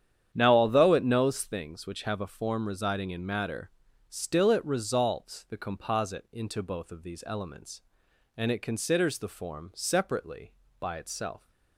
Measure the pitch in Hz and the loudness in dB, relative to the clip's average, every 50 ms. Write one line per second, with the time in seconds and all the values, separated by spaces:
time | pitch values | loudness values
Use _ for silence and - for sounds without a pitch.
0 | _ _ _ _ _ _ _ 120 120 123 120 117 117 110 113 139 160 185 175 139 | _ _ _ _ _ _ _ 4 6 8 8 8 6 6 8 8 8 8 6 6
1 | 135 127 123 123 131 135 135 - - - 110 98 78 73 80 - - 95 104 - | 4 4 4 4 4 2 0 -2 -8 -6 -6 -6 -6 -8 -12 -12 -12 -10 -10 -8
2 | - 113 107 98 101 92 - - 113 110 113 110 110 104 98 92 107 101 98 98 | -4 -4 -4 -4 -4 -8 -6 -4 -2 -2 -2 -2 -2 -4 -4 -2 -2 -2 -2 -2
3 | 98 92 90 87 90 95 101 104 101 87 76 55 - - _ _ _ _ _ _ | -4 -6 -6 -6 -6 -4 -4 -2 -4 -4 -6 -8 -10 -14 _ _ _ _ _ _
4 | _ _ - - - - - 170 190 220 233 196 - 151 139 123 107 104 127 123 | _ _ -10 -10 -6 0 2 4 4 4 4 2 2 -2 -2 -2 -2 0 2 2
5 | 123 113 90 - _ - - - - _ 110 - - 107 98 - - - 113 110 | 4 2 0 -2 _ -14 -18 -18 -12 _ -12 -8 -6 -8 -8 -8 -4 -2 0 0
6 | 110 95 95 - _ _ - 117 110 107 - 110 95 90 95 85 82 - 87 82 | 0 -2 -6 -10 _ _ -10 -8 -8 -6 -4 -6 -4 -4 -6 -6 -6 -10 -14 -12
7 | 82 90 85 82 - - 110 107 95 82 69 - - - - - _ _ _ _ | -12 -12 -12 -10 -10 -8 -6 -6 -6 -8 -12 -16 -16 -16 -18 -18 _ _ _ _
8 | _ _ _ _ _ _ _ - 113 117 120 104 - - 113 107 - - 165 175 | _ _ _ _ _ _ _ -2 0 0 0 -2 -2 -4 -4 -4 0 2 2 4
9 | 180 156 - - - 95 - - 95 87 76 76 80 92 - - - - - 180 | 2 0 0 -4 -8 -10 -8 -8 -10 -8 -8 -10 -12 -14 -12 -8 -4 2 2 2
10 | 190 - 131 98 - 80 71 - - - _ _ _ _ _ _ 90 90 85 80 | 2 0 -4 -4 -4 -8 -14 -14 -14 -20 _ _ _ _ _ _ -6 -6 -6 -6
11 | - - - - 110 90 - - _ _ _ _ _ _ _ | -10 -10 -8 -6 -6 -8 -8 -10 _ _ _ _ _ _ _